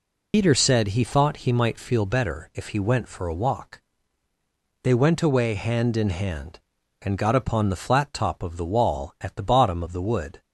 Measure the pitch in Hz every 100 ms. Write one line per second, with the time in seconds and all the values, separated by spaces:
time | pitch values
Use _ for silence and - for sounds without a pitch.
0 | _ _ _ 214 190 131 - 123 104 110
1 | 117 143 147 143 - 120 117 - - 120
2 | 98 127 104 69 - - - 107 98 123
3 | 101 - 87 82 120 104 - - _ _
4 | _ _ _ _ _ _ _ _ 127 120
5 | 147 170 165 131 117 101 117 117 120 113
6 | 104 85 98 78 69 - _ _ _ _
7 | 98 98 107 127 - 113 104 92 - 131
8 | 143 - 98 - 90 82 85 110 107 69
9 | 69 _ - - 101 127 120 87 85 90
10 | 95 113 80 - _